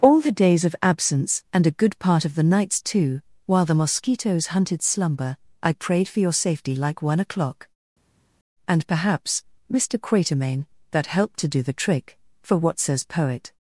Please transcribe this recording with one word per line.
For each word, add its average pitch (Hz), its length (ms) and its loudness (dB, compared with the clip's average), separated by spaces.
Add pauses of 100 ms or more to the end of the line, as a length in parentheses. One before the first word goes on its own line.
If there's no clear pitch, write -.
All 285 180 8
the 302 120 0
days 180 340 4
of 165 160 0
absence, 160 600 0 (100)
and 175 140 4
a 156 100 0
good 214 220 0
part 175 260 2
of 151 80 -4
the 156 80 -2
nights, 190 400 2
too, 143 400 -2 (240)
while 185 200 2
the 160 100 2
mosquitoes 170 720 -2
hunted 180 340 -2
slumber, 135 560 -2 (240)
I 160 120 0
prayed 180 360 -2
for - 100 -4
your 180 140 0
safety 151 420 -4
like 147 280 -4
one 151 160 0
o'clock, 165 500 -6 (1000)
and 165 180 0
perhaps, 170 560 -2 (280)
Mister 254 260 -2
Quatermain, 139 720 0 (240)
that 151 160 0
helped 202 320 -2
to 165 100 -2
do 139 140 0
the 135 100 -4
trick, - 460 -4 (240)
for 190 160 0
what 160 200 0
says 135 260 -2
poet? 131 480 -4 (200)